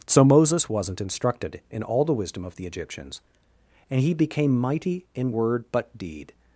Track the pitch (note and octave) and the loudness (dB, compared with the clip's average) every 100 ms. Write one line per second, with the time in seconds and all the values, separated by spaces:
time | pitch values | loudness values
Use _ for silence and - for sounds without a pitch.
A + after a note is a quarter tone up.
0 | - D3 C3+ C#3+ D#3 E3+ - G#2+ G2 F#2 | 4 6 8 8 6 0 -2 -4 -4 -6
1 | F#2+ - B2 - D#2+ - _ A2+ A2 A#2+ | -8 -2 -4 -4 -10 -10 _ -10 -4 -2
2 | D#3 B2+ F2+ - F2+ - F2+ F2 D#2 - | 0 -2 -4 -8 -12 -12 -12 -10 -12 -12
3 | C#2+ - _ _ _ _ _ _ _ C3 | -14 -18 _ _ _ _ _ _ _ 0
4 | C#3+ D#3+ D#3 - C#3+ B2 B2+ D#3 F#3 F3+ | 0 2 0 2 2 2 0 -2 -4 -6
5 | _ B2 B2+ A2+ A2+ A#2+ A2+ A#2+ - A2 | _ -6 -4 0 0 -2 -2 -4 -4 -14
6 | F2 D2+ C#2+ _ _ | -12 -12 -16 _ _